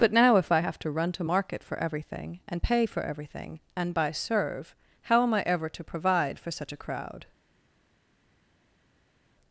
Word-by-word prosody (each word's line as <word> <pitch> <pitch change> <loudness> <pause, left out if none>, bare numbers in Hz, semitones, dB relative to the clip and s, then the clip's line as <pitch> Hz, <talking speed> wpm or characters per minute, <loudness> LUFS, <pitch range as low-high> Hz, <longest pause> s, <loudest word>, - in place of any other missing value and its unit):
But 230 -3 +7
now, 235 0 +9
if 180 -2 +1
I 160 -1 +6
have 170 - -2
to 155 - -4
run 165 +3 0
to 180 -1 -5
market 185 +4 0
for - - -6
everything 165 +2 -6
and 175 -3 -5
pay 235 -1 +3
for - - -3
everything, 150 +2 -8 0.2
and 175 0 -2
buy 155 -3 +2
serve, 215 +7 -2 0.3
how 235 0 +5
am 240 -2 +2
I 210 - +2
ever 175 -3 +1
to 165 +1 -11
provide 170 -3 +1
for 170 - -8
such 150 -3 -7
a - - -10
crowd?" - - -8
175 Hz, 175 wpm, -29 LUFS, 160-205 Hz, 0.3 s, now